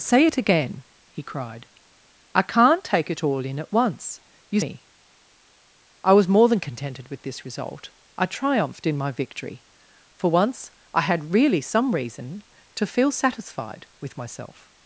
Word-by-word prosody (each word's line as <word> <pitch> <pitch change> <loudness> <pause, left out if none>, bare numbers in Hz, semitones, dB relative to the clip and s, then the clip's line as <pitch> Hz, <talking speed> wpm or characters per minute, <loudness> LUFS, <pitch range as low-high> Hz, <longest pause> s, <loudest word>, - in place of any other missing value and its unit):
"Say 250 +5 +6
it 320 - +3
again!" 170 - +1 0.3
he - - -10
cried. 120 -5 -10 0.7
"I 185 - +5
can't 245 - +5
take 165 - 0
it 165 - -6
all 135 -3 -1
in 135 +2 -6
at 155 - -9
once. 235 +4 0 0.3
You 210 - +1
me." - - -5 1.2
I 190 - +7
was 200 -2 +7
more 215 +4 +7
than 235 -4 +2
contented 135 -2 -9
with 140 - -12
this 135 -2 -9
result 130 -3 -10 0.3
I 185 - +2
triumphed 270 -7 -2
in 155 -3 0
my 140 +1 -3
victory. 130 0 -8 0.6
For 180 - +1
once, 195 +9 +1 0.2
I - - +3
had 170 -2 -1
really 215 - +4
some 225 - +1
reason 125 - -7 0.3
to 210 - -1
feel 255 +7 +2
satisfied 255 -3 -4
with - - -11
myself. - - -13
180 Hz, 160 wpm, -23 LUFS, 140-230 Hz, 1.2 s, I